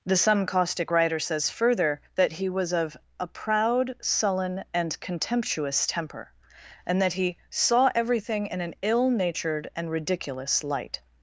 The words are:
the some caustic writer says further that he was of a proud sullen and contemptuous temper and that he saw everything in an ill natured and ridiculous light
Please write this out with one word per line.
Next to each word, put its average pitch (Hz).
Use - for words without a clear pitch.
the 185
some 202
caustic 175
writer 165
says 156
further 190
that 180
he 180
was 185
of 165
a 180
proud 233
sullen 185
and 170
contemptuous 170
temper 151
and 185
that 185
he 180
saw 247
everything 226
in 180
an 170
ill 233
natured 170
and 165
ridiculous 151
light 143